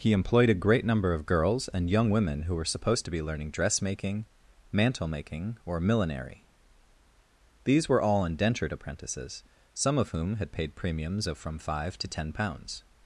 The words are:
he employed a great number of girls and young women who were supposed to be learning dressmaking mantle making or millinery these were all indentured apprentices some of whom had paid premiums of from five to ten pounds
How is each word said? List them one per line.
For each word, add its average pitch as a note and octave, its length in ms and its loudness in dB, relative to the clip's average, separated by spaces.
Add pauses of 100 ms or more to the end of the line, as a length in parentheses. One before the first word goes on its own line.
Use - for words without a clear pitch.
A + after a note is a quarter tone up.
he A2+ 120 4
employed A#2 360 4
a G#2+ 60 6
great G2 280 4
number G2 300 2
of D#2 140 -2
girls F#2 400 2
and F2 200 -2
young G#2+ 220 4
women F2+ 320 2
who F2 140 -2
were E2 100 -2
supposed - 400 0
to - 60 -6
be E2 100 -2
learning D2+ 300 -6
dressmaking G2 760 -2 (460)
mantle G#2 360 2
making D#2+ 560 -6
or E2+ 160 -4
millinery E2+ 640 0 (1200)
these D3 220 4
were B2+ 140 4
all G2+ 240 4
indentured E2+ 480 0
apprentices - 680 -10 (320)
some C#3+ 240 0
of A2 100 0
whom F2+ 280 -2
had G2+ 140 -4
paid D#2 220 -4
premiums F2 540 -4
of D#2 100 -4
from D#2+ 220 -8
five D#2 400 -6
to - 80 -12
ten D#2 260 -6
pounds F2 500 -6 (220)